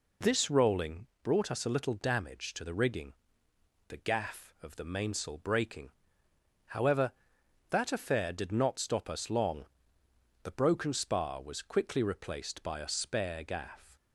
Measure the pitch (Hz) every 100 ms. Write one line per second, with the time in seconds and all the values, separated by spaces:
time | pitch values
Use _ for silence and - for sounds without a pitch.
0 | _ _ 214 - - 139 117 92 80 82
1 | - _ - 180 - 120 117 135 - 107
2 | 127 120 78 67 - - 85 87 123 87
3 | 71 - _ _ _ _ _ _ _ 90
4 | - 110 104 - - _ 76 - 80 92
5 | 107 101 - 76 95 110 113 - 67 _
6 | _ _ _ _ _ _ _ 110 127 139
7 | 127 _ _ _ _ _ _ - 240 247
8 | - 123 87 90 92 107 131 - - 113
9 | - - - 113 101 76 - _ _ _
10 | _ _ _ _ - - 143 165 151 135
11 | - 95 76 67 69 73 - - - 139
12 | 104 87 - 76 - - 85 76 73 -
13 | - 117 92 82 80 87 67 - - -
14 | _